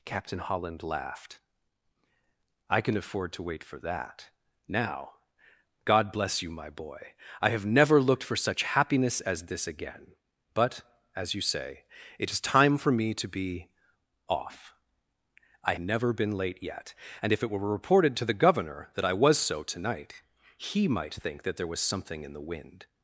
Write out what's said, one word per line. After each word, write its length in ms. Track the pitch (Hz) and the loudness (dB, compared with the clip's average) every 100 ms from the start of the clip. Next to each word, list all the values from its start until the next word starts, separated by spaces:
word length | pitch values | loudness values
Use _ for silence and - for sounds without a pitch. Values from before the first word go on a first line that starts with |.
Captain 340 | - 98 - 92 | -6 -8 -6 -8
Holland 420 | - 92 87 80 | -4 -4 -6 -8
laughed. 580 | 82 76 67 - - - _ _ _ _ _ _ _ _ _ _ _ _ _ | -6 -6 -6 -12 -18 -20 _ _ _ _ _ _ _ _ _ _ _ _ _
"I 120 | 107 | 0
can 160 | 110 107 | 2 -2
afford 360 | - 101 90 | -2 -6 -6
to 100 | - | -6
wait 200 | 85 80 | -6 -8
for 160 | - 71 | -10 -10
that, 520 | 82 85 62 - - _ _ _ - | -6 -6 -8 -14 -20 _ _ _ -4
now. 460 | 98 82 69 69 _ _ _ - _ _ _ | -4 -2 -6 -12 _ _ _ -20 _ _ _
God 260 | - 107 101 | 4 4 4
bless 300 | 104 95 - | -2 -2 -2
you, 80 | 85 | -6
my 200 | 80 76 | -10 -12
boy! 420 | 76 78 67 - _ - - | -12 -14 -14 -18 _ -20 -2
I 100 | - | 0
have 180 | 113 101 | 0 2
never 340 | 123 147 151 | 6 8 8
looked 220 | 131 127 | 6 2
for 120 | - | 0
such 280 | 110 - 92 | -2 0 -2
happiness 580 | - 139 143 135 127 - | 0 2 2 2 2 0
as 240 | - 85 | -2 -4
this 220 | 87 87 - | -4 -6 -6
again. 480 | 78 71 - - _ _ _ _ | -6 -12 -12 -20 _ _ _ _
But, 260 | - 123 - - _ _ | 0 0 0 -18 _ _
as 200 | - 87 | -8 -6
you 60 | 101 | -2
say, 440 | - 76 65 69 _ - - - | -2 -2 -8 -14 _ -20 -20 -4
it 140 | 107 | -2
is 100 | - | 0
time 380 | - 135 143 143 | 4 8 8 6
for 120 | 151 | 4
me 220 | 117 110 | 2 2
to 140 | 107 101 | -2 -6
be 420 | 95 92 87 - _ _ _ _ _ - | -4 -4 -6 -10 _ _ _ _ _ -2
off. 460 | 87 - - - _ _ _ _ _ _ _ _ _ | -2 -2 -14 -20 _ _ _ _ _ _ _ _ _
I 120 | - 85 | -4 -2
never 360 | 90 113 120 | -2 0 0
been 200 | 110 104 | 0 -2
late 300 | 101 92 - | 0 -4 -6
yet, 320 | 85 - - - - - | -10 -10 -14 -18 -18 -6
and 100 | 104 | 2
if 100 | 107 | 2
it 80 | 117 | 2
were 220 | 101 101 | -2 -2
reported 440 | 104 - 190 160 120 | -4 4 4 6 0
to 80 | |
the 80 | 113 | -4
governor 560 | 101 165 160 80 71 - | 6 6 6 -4 -8 -8
that 100 | - | -2
I 80 | 92 | 0
was 240 | 95 143 147 | 6 6 6
so 260 | - 78 | 2 -4
tonight, 600 | 73 87 101 90 73 - _ _ _ _ | -6 -6 -4 -4 -10 -20 _ _ _ _
he 320 | - 202 196 | -4 0 2
might 240 | 101 76 | 0 -2
think 300 | - 82 73 | -6 -8 -6
that 140 | 95 - | -6 -4
there 100 | 85 | -4
was 140 | 85 | 0
something 420 | - 98 - 80 | 0 -2 -6 -10
in 100 | 71 | -10
the 80 | 73 | -12
wind." 460 | 76 80 65 92 - _ | -10 -10 -10 -20 -20 _